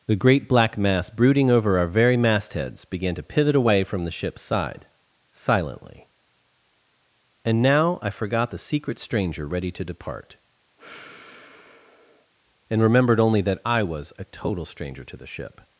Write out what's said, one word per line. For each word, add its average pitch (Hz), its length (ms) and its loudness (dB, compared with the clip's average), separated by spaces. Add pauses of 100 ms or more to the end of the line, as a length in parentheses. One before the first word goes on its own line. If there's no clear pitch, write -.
The 107 80 4
great 131 340 4
black 113 300 2
mass 95 320 0
brooding 131 400 4
over 107 260 4
our 87 80 2
very 113 320 2
mastheads 101 680 -2
began 90 300 -4
to 73 60 -8
pivot 147 340 0
away 107 280 4
from 90 220 -4
the 85 40 -4
ship's - 320 -8
side - 440 -6 (460)
silently. 73 760 -4 (1400)
And 113 180 2
now 151 400 2
I 107 80 -4
forgot 113 440 -4
the 90 60 -10
secret 147 420 -6
stranger 82 480 -4
ready 90 240 -4
to 92 120 -8
depart, 78 520 -12 (2250)
and 113 140 2
remembered 117 380 4
only 110 220 4
that 95 200 -2
I 117 220 -2
was 78 340 -6
a 98 60 -12
total 87 420 -8
stranger 69 380 -12
to 65 140 -16
the 64 80 -18
ship. - 400 -16 (140)